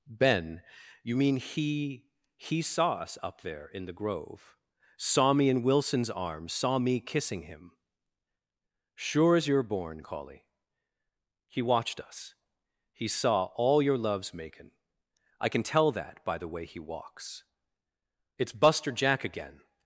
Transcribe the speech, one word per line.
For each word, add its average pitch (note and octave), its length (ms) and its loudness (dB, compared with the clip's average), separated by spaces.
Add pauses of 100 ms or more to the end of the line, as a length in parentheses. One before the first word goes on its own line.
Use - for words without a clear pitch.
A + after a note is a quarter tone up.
"Ben, G2 560 2 (400)
you A#2 120 -4
mean C3+ 220 2
he D3 720 -6 (260)
he - 260 -2
saw E3 320 0
us F2 280 -8
up F2+ 200 -8
there D#2 260 -8
in F#2+ 180 -10
the F2 80 -10
grove? G2 640 -8 (400)
Saw C#3 360 4
me C#3+ 160 6
in B2+ 140 2
Wilson's C3 460 2
arms E2 440 -6
saw C3 260 0
me B2 200 0
kissing A2 440 -4
him?" D#2+ 340 -18 (1160)
"Sure E3 400 4
as D#3 120 2
you're C#3 160 4
born, F2 400 -6
Collie. C#2+ 460 -12 (1000)
He - 140 -4
watched A#2 380 0
us. - 360 -16 (580)
He A2+ 140 -6
saw G#2 380 2 (100)
all C3+ 260 4
your C#3 160 2
loves G#2 360 -2
makin'. D#2+ 380 -14 (680)
I A2+ 100 0
can A#2 140 0
tell D#3 280 4
that G2 320 -8
by - 140 -2
the F2 100 -8
way E2+ 180 -8
he E2+ 140 -14
walks. - 680 -12 (920)
It's - 160 -4
Buster D3+ 380 4
Jack C3+ 320 2
again! D2 380 -10 (240)